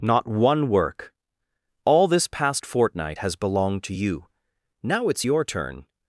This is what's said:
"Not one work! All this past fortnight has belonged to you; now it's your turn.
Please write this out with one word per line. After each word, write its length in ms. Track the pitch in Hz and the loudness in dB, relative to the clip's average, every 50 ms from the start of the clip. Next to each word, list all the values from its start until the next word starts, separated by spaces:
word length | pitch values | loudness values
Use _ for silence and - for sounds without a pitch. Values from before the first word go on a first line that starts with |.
"Not 260 | 107 110 117 120 - | 2 2 2 2 0
one 400 | 117 110 107 117 131 151 151 147 | 0 0 2 4 4 4 2 0
work! 460 | 127 101 95 82 69 - - - - _ _ _ _ _ _ _ _ _ _ _ _ _ _ _ | 2 2 2 2 0 -4 -10 -20 -20 _ _ _ _ _ _ _ _ _ _ _ _ _ _ _
All 220 | - 147 165 196 | 4 4 4 6
this 200 | 180 170 175 - | 4 2 0 0
past 380 | - - - 151 139 139 - - | -2 -4 -2 -2 -2 -2 -4 -8
fortnight 540 | - - 127 117 110 _ 85 80 76 78 | -4 2 2 2 2 _ -4 -8 -6 -8
has 180 | - - 95 85 | -6 -6 -6 -4
belonged 480 | _ 104 98 95 98 95 98 98 98 - | _ -2 0 0 2 0 0 -2 -4 -6
to 100 | - | -8
you; 360 | 95 92 101 101 87 71 - _ _ _ _ _ _ _ _ _ _ _ - | -6 -4 -2 -2 -2 -4 -8 _ _ _ _ _ _ _ _ _ _ _ -4
now 260 | 117 190 233 247 196 | -4 -4 -2 0 -2
it's 160 | 135 - - | -2 -2 -2
your 220 | 123 143 160 151 | -2 0 0 -2
turn. 400 | - - 92 71 65 65 65 - _ _ _ _ | -4 -6 -6 -6 -6 -10 -14 -20 _ _ _ _